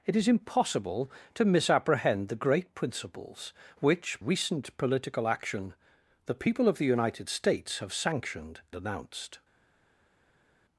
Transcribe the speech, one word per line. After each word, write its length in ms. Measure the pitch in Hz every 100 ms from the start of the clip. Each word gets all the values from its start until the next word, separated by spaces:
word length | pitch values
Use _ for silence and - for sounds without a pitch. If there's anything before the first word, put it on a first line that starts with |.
It 100 | -
is 120 | 196 208
impossible 800 | 233 - 254 - 120 95 98 135 - -
to 100 | -
misapprehend 840 | 214 175 - 143 - 131 151 101 101
the 60 |
great 380 | 113 139 156 180
principles 800 | - 139 - 98 - - - - - - _
which 420 | 139 175 - -
recent 580 | 110 185 - 160 - -
political 500 | 131 131 131 - 113
action 460 | 113 - 110 95 - _ _ _ _ -
the 80 |
people 340 | 127 233 233 233
of 100 | 175
the 60 |
United 440 | 139 120 117 - 98
States 500 | - - 107 - -
have 140 | 98
sanctioned 680 | - 165 147 - 85 78 - _
announced. 640 | - 98 92 64 - - - _ _ _ _ _ _ _ _ _ _ _ _ _